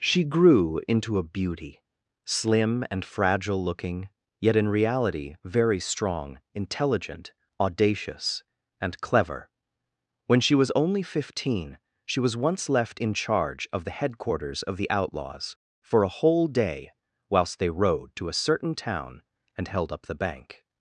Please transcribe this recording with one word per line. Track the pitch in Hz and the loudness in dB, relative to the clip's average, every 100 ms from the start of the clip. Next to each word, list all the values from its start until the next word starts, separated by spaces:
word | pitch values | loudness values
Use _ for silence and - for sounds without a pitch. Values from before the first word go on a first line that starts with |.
She | - 180 | 0 0
grew | 151 160 180 123 82 78 - | 0 6 8 8 4 -2 0
into | 113 113 101 | 0 2 -2
a | |
beauty, | 82 95 92 82 76 - _ _ _ _ | -2 -4 -4 -4 -10 -16 _ _ _ _
slim | - - 113 110 110 120 123 | -8 -4 2 2 2 -2 -4
and | 95 | -6
fragile | - - 95 98 95 95 | -6 0 2 2 0 -2
looking, | 90 87 90 90 98 _ _ _ | -2 -4 -6 -8 -10 _ _ _
yet | 107 | 2
in | 110 104 | 4 2
reality | 104 110 131 113 80 71 78 | 2 2 2 -2 -2 -10 -14
very | 92 117 117 95 | -2 2 2 0
strong, | - - 101 85 71 67 _ | -2 -4 -2 -2 -6 -14 _
intelligent, | 104 95 - 143 107 - 80 - _ _ _ | -8 -6 -2 0 0 -2 -14 -16 _ _ _
audacious | 95 87 107 107 - 76 - - _ _ _ _ | -2 4 2 2 -6 -6 -6 -6 _ _ _ _
and | 92 - | -6 -6
clever. | - 117 95 67 - _ _ _ _ _ _ _ | 2 2 2 -6 -14 _ _ _ _ _ _ _
When | - 123 | 2 4
she | - | 6
was | 143 127 | 4 4
only | - 165 202 | 2 2 0
fifteen | 180 160 - - 139 107 73 69 _ _ | -2 -6 -6 -6 -2 -2 -4 -12 _ _
she | - - | -6 0
was | 123 | 0
once | 117 147 185 - | 2 -2 -2 0
left | 131 113 - | 0 0 -2
in | 113 | -2
charge | 101 - 104 76 65 - | -2 0 0 0 -4 -6
of | 98 | -6
the | 82 - | -6 -6
headquarters | 143 117 120 80 73 69 | -6 -4 -4 -4 -4 -6
of | - 95 | -6 -4
the | 101 | -2
outlaws | 101 95 - 69 69 - - _ _ | 0 -2 -6 -10 -12 -14 -14 _ _
for | _ 113 | _ 4
a | 98 | 4
whole | - 160 170 165 | 4 4 4 2
day | 123 101 69 65 _ _ _ _ | 0 0 -4 -12 _ _ _ _
whilst | 95 87 - | 2 2 -2
they | 90 | -2
rode | 82 101 78 - - | 2 2 2 -4 -10
to | 87 | -6
a | |
certain | - - 160 165 | -2 0 0 0
town | 160 - 90 64 64 _ _ _ - | -4 -4 -6 -8 -16 _ _ _ -8
and | 90 | -4
held | 101 82 | -2 -4
up | 71 | -6
the | - 78 | -10 -4
bank. | 92 69 - - _ _ | -4 -4 -18 -20 _ _